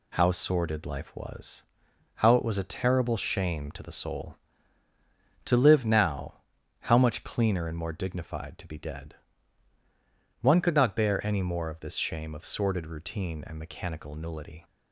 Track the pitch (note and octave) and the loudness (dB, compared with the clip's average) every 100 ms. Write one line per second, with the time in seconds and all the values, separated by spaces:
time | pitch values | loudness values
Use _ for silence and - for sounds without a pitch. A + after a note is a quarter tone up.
0 | _ - F2 F2+ - F2+ E2 D#2 D2 C#2 | _ 2 4 4 0 0 0 -4 -4 -6
1 | - - - - - - _ _ _ _ | -8 -10 -10 -10 -10 -12 _ _ _ _
2 | _ - A2+ A#2+ A#2 G2+ F#2 - B2 C3 | _ 4 6 6 4 -2 -2 -2 2 2
3 | A#2+ A2+ - - F#2 D#2+ D2 - D#2+ - | 2 -2 -2 -2 0 -2 -6 -8 -10 -8
4 | D#2 C#2+ C#2 - _ _ _ _ _ _ | -6 -6 -8 -12 _ _ _ _ _ _
5 | _ _ _ _ - B2 C#3 D3+ A2+ A2 | _ _ _ _ 2 6 8 8 6 4
6 | F2+ C#2+ C#2+ _ _ _ _ _ - A#2+ | 4 -2 -8 _ _ _ _ _ 4 6
7 | B2+ - - - A2+ F#2 E2 E2 E2 D#2+ | 6 2 -6 0 2 2 -2 -4 -4 -4
8 | F#2 E2+ D#2+ D2+ D2 - - D2+ D#2+ C#2 | -4 -6 -6 -8 -8 -12 -12 -10 -8 -10
9 | C#2 - _ _ _ _ _ _ _ _ | -14 -20 _ _ _ _ _ _ _ _
10 | _ _ _ _ A#2+ E3+ F3 D3+ A#2+ G2+ | _ _ _ _ 2 4 4 2 2 2
11 | G#2+ G2+ G#2 G#2 F2+ F2 D#2+ D#2 D#2 - | 0 0 0 0 0 -2 -4 -6 -8 -6
12 | - D#2+ D#2+ D2+ - - G2 F#2 D#2+ D#2+ | -6 -6 -6 -6 -6 -2 0 0 -4 -8
13 | - G#2 F2+ D#2+ D2 D#2 D#2 - F2+ D#2+ | -6 -4 -4 -6 -8 -10 -10 -6 -6 -6
14 | - D2+ E2 D#2+ D2+ D#2 _ _ _ | -8 -8 -6 -6 -10 -14 _ _ _